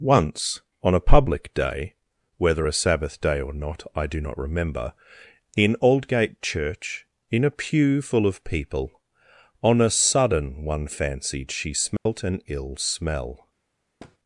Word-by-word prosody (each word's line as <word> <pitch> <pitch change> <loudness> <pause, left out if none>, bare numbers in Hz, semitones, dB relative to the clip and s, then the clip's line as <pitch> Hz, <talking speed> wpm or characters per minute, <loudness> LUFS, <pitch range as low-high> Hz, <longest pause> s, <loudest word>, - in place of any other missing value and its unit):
Once, 135 - +3 0.2
on 90 0 +4
a - - +5
public 135 - +3
day, - - -3 0.5
whether 80 -2 +2
a 75 - +1
Sabbath - - +1
day 70 -2 0
or 70 - -7
not 75 +2 -8
I 75 -1 -1
do 80 +1 -5
not 70 -2 -8
remember, 80 +2 -4 0.6
in 105 +2 +5
Aldgate 125 -3 +3
Church, - - -4 0.3
in 115 +3 +2
a 145 - +4
pew 145 -1 +2
full 120 -6 +1
of 95 -1 -1
people, 70 -5 -5 0.6
on 115 +2 +5
a 115 -1 +5
sudden 75 -5 +4
one 75 -1 -4
fancied 70 -1 -4
she 75 -1 -4
smelt 110 +9 -1
an 95 -1 -3
ill 70 -2 -8
smell. 70 -7 -3
80 Hz, 145 wpm, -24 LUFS, 75-115 Hz, 0.6 s, a